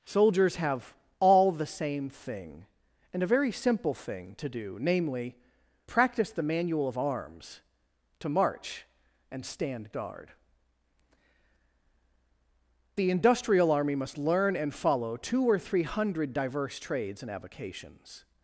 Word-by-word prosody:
Soldiers 195 Hz, -4 st, +4 dB
have 140 Hz, -7 st, -3 dB, 0.2 s
all 190 Hz, 0 st, +8 dB
the 155 Hz, -3 st, -5 dB
same 145 Hz, -3 st, -5 dB
thing, 95 Hz, -, -12 dB, 0.5 s
and 180 Hz, 0 st, -1 dB
a -, -, +1 dB
very 255 Hz, +3 st, +3 dB
simple 210 Hz, -, 0 dB
thing, 95 Hz, -5 st, -11 dB
to 145 Hz, +5 st, -7 dB
do, 110 Hz, -6 st, -9 dB
namely, 135 Hz, -9 st, -1 dB, 0.5 s
practice 235 Hz, -3 st, +2 dB
the 165 Hz, -, -4 dB
manual 160 Hz, -2 st, -1 dB
of 125 Hz, -1 st, -6 dB
arms, 125 Hz, -, -5 dB, 0.6 s
to -, -, -5 dB
march -, -, -1 dB, 0.4 s
and 130 Hz, -1 st, -10 dB
stand 125 Hz, -, -6 dB
guard. -, -, -9 dB, 2.7 s
The 190 Hz, -2 st, +2 dB
industrial 205 Hz, -3 st, +5 dB
army 145 Hz, -1 st, +2 dB
must 135 Hz, +2 st, -5 dB
learn 185 Hz, +6 st, +2 dB
and 150 Hz, -4 st, -3 dB
follow 115 Hz, -2 st, 0 dB
two 250 Hz, -, 0 dB
or 210 Hz, -4 st, +5 dB
three 180 Hz, -2 st, -1 dB
hundred 160 Hz, -, -2 dB
diverse 140 Hz, -1 st, -3 dB
trades 100 Hz, 0 st, -6 dB
and -, -, -9 dB
avocations. -, -, -12 dB
155 Hz, 125 wpm, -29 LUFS, 130-190 Hz, 2.7 s, all